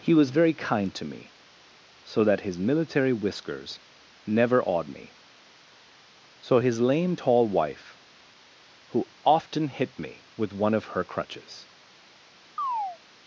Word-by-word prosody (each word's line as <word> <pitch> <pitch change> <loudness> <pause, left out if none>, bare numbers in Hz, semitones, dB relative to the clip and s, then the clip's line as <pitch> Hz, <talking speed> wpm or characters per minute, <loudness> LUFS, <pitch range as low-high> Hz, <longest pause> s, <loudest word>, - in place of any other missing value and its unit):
He 170 - +4
was 150 -4 +6
very 165 +3 +5
kind 100 -9 -2
to - - -7
me, 70 - -13 0.7
so 110 - +1
that 105 -2 +3
his 95 -4 -6
military 140 - +1
whiskers 100 -5 -6 0.5
never 120 +4 +4
awed 80 -4 -1
me. 70 - -16 1.2
so 130 - +4
his 120 -1 +1
lame, 160 +8 +2
tall 120 -6 +3
wife, 95 - -3 0.9
who - - -2 0.2
often 155 -1 +3
hit 130 - -5
me - - -12
with 110 -3 -4
one 105 +2 +1
of 110 - -2
her - - -2
crutches. - - -10
120 Hz, 125 wpm, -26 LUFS, 105-145 Hz, 1.2 s, was